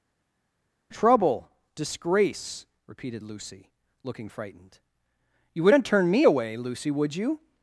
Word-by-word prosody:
"Trouble! 240 Hz, +4 st, +2 dB, 0.2 s
disgrace!" 170 Hz, +6 st, -3 dB, 0.2 s
repeated 115 Hz, -5 st, -13 dB
Lucy, 100 Hz, -3 st, -16 dB, 0.3 s
looking -, -, -12 dB
frightened. 95 Hz, +2 st, -16 dB, 0.7 s
"You 165 Hz, -, -6 dB
would 200 Hz, +9 st, +7 dB
n't 290 Hz, -, +5 dB
turn 195 Hz, -4 st, +2 dB
me 245 Hz, -, +3 dB
away, 115 Hz, -, +2 dB
Lucy, 125 Hz, +4 st, -7 dB
would 150 Hz, +1 st, -3 dB
you? 290 Hz, +11 st, -4 dB
150 Hz, 120 wpm, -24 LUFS, -, 0.7 s, would